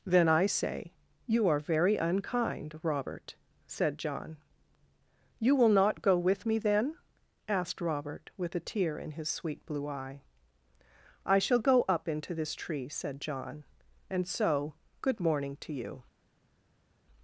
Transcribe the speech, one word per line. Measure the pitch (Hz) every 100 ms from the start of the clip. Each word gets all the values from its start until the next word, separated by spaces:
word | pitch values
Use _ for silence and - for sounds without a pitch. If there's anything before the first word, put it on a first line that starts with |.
"Then | - 175 165
I | 160 202
say | - 143 - - _ _ _ -
you | 226 202
are | 147
very | 151 156 180
unkind, | 214 170 190 - 247 214 139 151 156
Robert," | 165 143 - - - - _ _ _
said | - 165 147
John. | 151 139 - 156 _ _ _ _ _ _ _ _ _ _
"You | 226
will | 277 226
not | 202 202 -
go | 202 175
with | 175 196
me, | 226 220
then?" | 208 208 254 320 _ _ _ _ -
asked | 196 175 -
Robert, | 170 147 147 147 -
with | - 175
a | 170
tear | - 220 170 151
in | 147
his | 147 151
sweet | - 160 - -
blue | 147
eye. | 143 143 135 139 _ _ _ _ _ _ _ - - _
"I | - 196
shall | - 247
go | 269 254 -
up | 170 -
into | 151 -
this | 160 156
tree," | - - 147 131
said | - 147 139
John; | - 135 127 151 - - - - _
"and | 185 185
so | - 202 147 147 - _ _
good | 269 233
morning | 165 151 139 139
to | -
you." | 143 104 127 - _ _ _ _ _ _ _ _ _ _ -